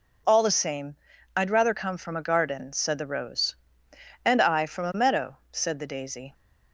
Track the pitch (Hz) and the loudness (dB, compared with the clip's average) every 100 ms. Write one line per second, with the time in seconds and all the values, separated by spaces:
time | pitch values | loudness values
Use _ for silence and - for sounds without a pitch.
0 | _ _ - 220 220 - 165 147 143 147 | _ _ 4 6 4 0 -2 -6 -8 -14
1 | _ - _ - 190 220 233 214 196 180 | _ -20 _ -2 2 4 2 0 -6 -6
2 | - 165 156 165 151 135 135 - - 143 | -6 -6 0 2 2 -4 -8 -6 -4 -4
3 | 143 139 123 - 196 - _ _ _ - | -4 -6 -6 -4 -4 -4 _ _ _ -20
4 | - - 233 247 170 156 156 - 175 185 | -20 -2 2 4 4 4 0 -4 -6 2
5 | 254 185 120 - _ - 170 147 143 135 | 2 2 -4 -12 _ -6 -4 -4 -6 -8
6 | 131 123 135 _ _ _ _ | -8 -12 -14 _ _ _ _